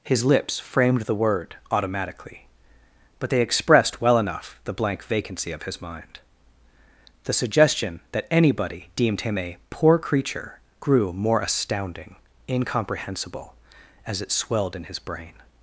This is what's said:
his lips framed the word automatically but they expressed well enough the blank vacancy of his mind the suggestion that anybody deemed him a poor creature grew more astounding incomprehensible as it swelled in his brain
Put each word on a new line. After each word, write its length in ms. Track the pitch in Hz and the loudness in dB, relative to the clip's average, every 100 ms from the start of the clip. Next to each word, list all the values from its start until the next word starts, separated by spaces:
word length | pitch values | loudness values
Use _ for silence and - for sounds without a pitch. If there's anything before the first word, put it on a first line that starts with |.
his 220 | - 127 | 0 2
lips 340 | 123 139 - - | 4 4 2 -10
framed 440 | - - 127 127 | -2 2 4 2
the 120 | 110 | 0
word 400 | 107 110 98 82 - - | 0 0 0 -4 -18 -4
automatically 800 | 107 98 98 90 - - - - _ _ - _ _ _ _ | -2 -2 -6 -6 -10 -18 -20 -20 _ _ -20 _ _ _ _
but 120 | 135 | -2
they 120 | 127 | 0
expressed 600 | 117 - - 147 - - | 2 -2 6 6 6 0
well 160 | 117 120 | 4 4
enough 440 | 98 80 - - | 2 -6 -14 -14
the 80 | - | -10
blank 300 | 101 107 95 | -4 -4 -4
vacancy 480 | - 110 - 95 87 | -4 -4 -4 -10 -8
of 120 | 78 | -8
his 180 | - - | -8 -10
mind 400 | 87 82 - - _ _ _ _ _ _ _ _ - _ | -12 -12 -16 -20 _ _ _ _ _ _ _ _ -20 _
the 80 | - | -6
suggestion 680 | - 120 151 151 - 98 85 _ | -4 0 4 4 4 -6 -8 _
that 140 | 110 - | -8 0
anybody 600 | 165 160 104 87 90 - | 4 4 4 -4 -6 -10
deemed 260 | - 117 101 | 0 0 0
him 160 | 117 101 | -2 -4
a 200 | 90 - _ | -6 -12 _
poor 280 | - 156 165 | 2 4 4
creature 600 | - 139 135 - - - _ _ | 2 0 0 -8 -12 -18 _ _
grew 320 | - 135 95 | 2 4 4
more 280 | 90 107 113 | 0 0 0
astounding 760 | 98 - - 101 95 85 87 - _ _ - | 0 -4 -4 -4 -4 -8 -16 -20 _ _ -4
incomprehensible 1040 | 127 123 123 101 101 - 95 92 - - _ _ - - _ - | -2 0 -2 -4 -6 -6 -8 -8 -10 -14 _ _ -20 -20 _ -8
as 140 | 95 | -8
it 100 | 98 | -4
swelled 440 | - - 113 95 | -4 -2 -2 -2
in 100 | 90 | -6
his 140 | 85 - | -10 -12
brain 340 | - 82 87 - - _ | -10 -10 -12 -20 -20 _